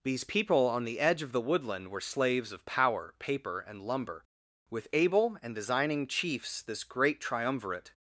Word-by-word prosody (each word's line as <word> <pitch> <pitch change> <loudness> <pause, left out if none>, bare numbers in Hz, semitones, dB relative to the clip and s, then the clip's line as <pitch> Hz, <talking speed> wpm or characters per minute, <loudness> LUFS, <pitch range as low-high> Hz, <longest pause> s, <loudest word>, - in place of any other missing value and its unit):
These 130 -1 -1
people 205 -8 +4
on 120 0 +1
the 115 +2 -5
edge 160 +2 +4
of 145 -5 -7
the 125 -1 +1
woodland 110 - -1
were 95 -1 -5
slaves 125 -3 +1
of - - -13
power, 130 -2 +2
paper, 140 -10 -3
and 105 -2 -13
lumber. 125 +3 -4 0.5
With 115 -1 -7
able 200 +8 +5
and 115 0 -8
designing 135 +7 0
chiefs 130 0 -2
this 110 -2 -6
great 140 +3 +2
triumvirate 120 -3 -3
130 Hz, 170 wpm, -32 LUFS, 115-145 Hz, 0.5 s, able